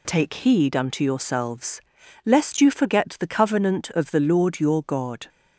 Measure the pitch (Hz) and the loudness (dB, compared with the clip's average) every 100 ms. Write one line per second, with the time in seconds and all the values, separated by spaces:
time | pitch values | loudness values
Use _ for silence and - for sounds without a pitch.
0 | - 170 147 - 254 226 139 135 131 - | -2 -2 -2 0 2 4 2 0 -4 -2
1 | 139 131 - 127 120 120 - - _ _ | -2 -2 -4 -4 -4 -6 -10 -10 _ _
2 | - - 220 262 - - 285 - 233 208 | -20 -8 2 2 2 4 4 4 0 0
3 | - - 170 - 214 208 196 190 - 170 | -2 -8 -6 0 2 2 0 -2 -4 -4
4 | 147 156 147 175 180 170 151 156 151 139 | 0 0 2 2 2 0 0 0 -2 -6
5 | 127 117 - _ _ | -6 -10 -16 _ _